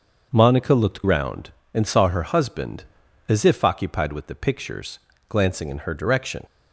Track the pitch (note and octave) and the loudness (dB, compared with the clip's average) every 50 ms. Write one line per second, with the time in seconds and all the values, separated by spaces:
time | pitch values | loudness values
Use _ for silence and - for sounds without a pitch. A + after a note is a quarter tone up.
0 | _ _ _ _ _ _ - A2 A2+ A#2+ B2+ B2+ - - C#3+ B2 A2 F#2+ - - | _ _ _ _ _ _ 4 6 6 6 6 4 2 2 2 2 2 0 -2 -2
1 | - F#2+ F2 D2 C#2 B1 G1+ - - - _ _ _ _ - A2+ A2 - - A#2 | 0 0 2 2 0 -4 -8 -10 -14 -18 _ _ _ _ -4 -4 -2 2 4 4
2 | G2 F2+ F2 F2 E2 - - E3+ C#3+ A#2+ - D#2 C2 A1+ A1 - - - _ _ | 4 4 2 -2 -4 0 0 -2 -2 -2 -6 -8 -10 -8 -10 -14 -16 -20 _ _
3 | _ _ _ _ _ - G#2+ G#2 - F#3 - - - G2 E2+ - G2 F2 - - | _ _ _ _ _ -2 0 4 4 2 4 4 0 0 0 0 -6 -6 -2 -4
4 | D#2 D2 D2 D2 - - C#2+ _ - C#3 B2+ - - - G1+ G1+ G1+ - - _ | -4 -4 -4 -10 -10 -12 -14 _ -4 -4 -4 -4 -10 -12 -12 -12 -12 -14 -18 _
5 | _ _ _ _ _ _ - G#2+ G2 F#2 F2 - E2+ C#2+ C#2 D2+ - E2+ D#2+ D2 | _ _ _ _ _ _ 0 0 0 0 -2 -4 -8 -8 -8 -8 -8 -8 -8 -4
6 | D#2 G#2+ C3 C3+ C3 - - - - _ _ _ _ _ | -2 -2 -2 -2 -4 -8 -12 -12 -14 _ _ _ _ _